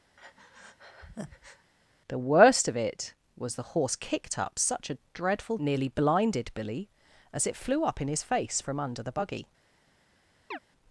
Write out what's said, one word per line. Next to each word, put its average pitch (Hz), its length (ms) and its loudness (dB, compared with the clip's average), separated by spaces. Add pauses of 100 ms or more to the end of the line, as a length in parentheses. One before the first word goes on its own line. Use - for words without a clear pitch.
(2000)
The 127 100 -4
worst 160 500 8
of 117 80 -4
it - 380 -4 (200)
was 123 200 -6
the - 180 -12
horse 143 240 0
kicked - 400 -6
up - 220 -4
such - 320 -2
a 139 80 -4 (160)
dreadful 202 460 -2
nearly 135 280 2
blinded 151 640 2
Billy 110 360 -6 (440)
as - 120 -2
it - 120 -4
flew 302 260 0
up - 160 -2
in 139 80 -2
his 151 160 -2
face - 380 -2
from 139 180 -4
under 127 240 -6
the 123 80 -8
buggy. 117 360 -6 (1400)